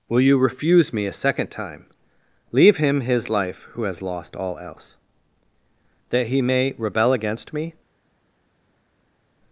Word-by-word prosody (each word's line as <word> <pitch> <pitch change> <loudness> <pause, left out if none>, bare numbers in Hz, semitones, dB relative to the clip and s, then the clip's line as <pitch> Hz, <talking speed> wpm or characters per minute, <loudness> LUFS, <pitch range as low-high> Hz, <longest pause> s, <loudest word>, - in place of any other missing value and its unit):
Will 120 +2 +3
you 135 +1 +5
refuse 150 +5 +3
me 105 -2 -2
a 100 - -5
second - - -1
time? - - -11 0.7
Leave 205 - +7
him 145 -2 +1
his 125 -1 -1
life 100 -4 -3
who 115 - -6
has 95 -4 -5
lost 90 -2 -8
all 95 -2 -6
else." - - -16 1.1
"That 125 -1 0
he 135 +3 +1
may 130 +1 +1
rebel 110 +3 +1
against 110 +2 -4
me? 160 +2 -6
125 Hz, 140 wpm, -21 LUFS, 105-135 Hz, 1.1 s, Leave